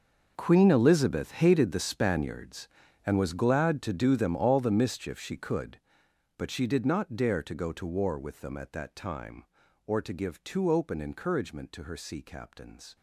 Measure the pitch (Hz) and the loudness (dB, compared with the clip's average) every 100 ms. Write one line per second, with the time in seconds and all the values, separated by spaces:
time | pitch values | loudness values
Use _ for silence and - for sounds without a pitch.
0 | _ _ _ - - 175 196 135 127 170 | _ _ _ -8 6 8 8 8 8 6
1 | 120 76 67 - 165 170 113 92 - - | 4 0 -6 2 6 6 4 0 -4 0
2 | 107 82 69 60 - - - _ _ _ | 2 2 -2 -6 -14 -18 -20 _ _ _
3 | - 98 92 87 120 135 165 147 - 85 | 0 0 0 0 2 2 2 -2 -4 0
4 | 127 131 95 85 113 135 120 104 123 - | 2 2 0 2 2 2 2 2 2 -2
5 | - 62 - - - 95 62 - _ _ | -10 -12 -10 -12 -6 -6 -6 -16 _ _
6 | _ _ _ - 85 - 120 135 131 180 | _ _ _ -10 -8 -4 -2 0 0 -2
7 | 202 107 123 90 - 82 82 78 87 90 | -4 -2 0 0 -4 -6 -6 -6 -6 -2
8 | 98 73 73 - 76 69 67 80 69 - | -2 -4 -10 -12 -12 -10 -10 -10 -12 -10
9 | 98 73 55 62 _ _ _ _ - 107 | -8 -8 -10 -16 _ _ _ _ -4 -4
10 | - 85 95 80 - 190 185 160 156 78 | -4 -6 -6 -8 -8 -2 0 0 -2 -6
11 | 73 - 175 170 87 76 65 - 80 80 | -6 -6 -4 -4 -6 -10 -14 -14 -12 -12
12 | - 78 - 69 58 - 58 57 - - | -12 -12 -12 -16 -16 -18 -20 -20 -20 -20